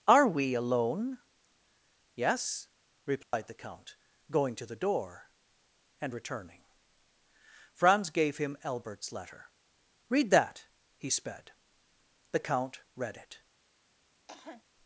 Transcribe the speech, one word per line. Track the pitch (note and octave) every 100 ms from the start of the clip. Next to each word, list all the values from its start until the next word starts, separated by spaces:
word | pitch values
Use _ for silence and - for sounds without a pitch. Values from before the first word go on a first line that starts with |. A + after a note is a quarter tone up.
| -
"Are | C4 C4+
we | D#3+ C3+
alone?" | A#2+ A#2+ B2 A#2 E3+ B3 B3+ _ _ _ _ _ _ _ _ _
"Yes," | - B2+ D3+ - - - _ _ _
replied | - C3+ - A#2
the | A2
count, | A2+ A2 F2 - - _ _ -
going | D3+ C3+
to | A2+
the | A2
door, | A2 F#3+ E3+ F#2 - - _ _ _ _ _ _ _
and | C#3+
returning. | A#2+ - B2 F2 - _ _ _ _ _ _ _ _ - - -
Franz | - F3+ G#3 F3
gave | E3 D3+ C#3
him | C#3+ C#3+
Albert's | D#3 B2 A2 G2+ -
letter. | G#2+ F2 - - _ _ _ _ _ _
"Read | C4+ A3+
that," | F3 A2+ - - _ _ _
he | C#3+
sped. | - - E2+ - _ _ _ _ _ _ _ _
The | D#3+
count | - C3 C3 - _
read | - A#2 -
it. | - - _ _ _ _ _ _ _ _ - - - A#3 _ _